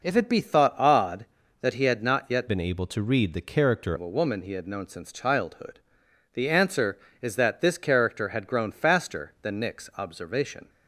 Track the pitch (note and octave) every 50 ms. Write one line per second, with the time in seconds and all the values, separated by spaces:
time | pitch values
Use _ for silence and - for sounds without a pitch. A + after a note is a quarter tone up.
0 | - F3+ F3+ A#3+ G#3+ A3+ B3 G#3 - - - D3+ C#3+ B2+ - - C3 D3 D3 B2
1 | G2 F2 F2 G2+ A#2 _ _ _ _ _ _ _ - B2+ A2+ A#2+ C3+ C3 A#2+ G#2
2 | G#2+ B2 C3 C3+ - - B2 B2+ B2 - G#2 F#2 E2+ F2+ F2+ F2+ F2+ - - A2+
3 | G2+ A2 C3+ C3 A2 F2 D2+ F2 - - - D3+ D3 C3 A2+ - - F#2 D#2+ D2
4 | F2 F2 F#2 C#3 E3+ D3 A2 G2 F2 G2 G2 F#2 E2+ F#2 G2+ G2+ F#2+ - - F2+
5 | E2+ - - - - B2+ C#3 C3 F#2 D#2+ - - - - - _ _ _ _ _
6 | _ _ _ _ _ _ _ A#2+ B2+ D3 D#3+ F3+ G3 F3+ - D3 A#2 G2+ F#2+ _
7 | - _ _ _ - A#2+ G2+ - B2 A2 - - - F3 E3 - - D3+ C3+ B2
8 | A#2 G#2+ - - G#2+ G2 - A2+ G2+ - C3 A#2+ A2+ G2+ - - - D#3 F3 F3
9 | - - - D#2+ D2 - _ _ - G#2+ G2+ G#2 A#2 G#2 - - - - _ -
10 | G2 E2 - - - E2 G2+ C3+ C#3 - - - - _ _ _ _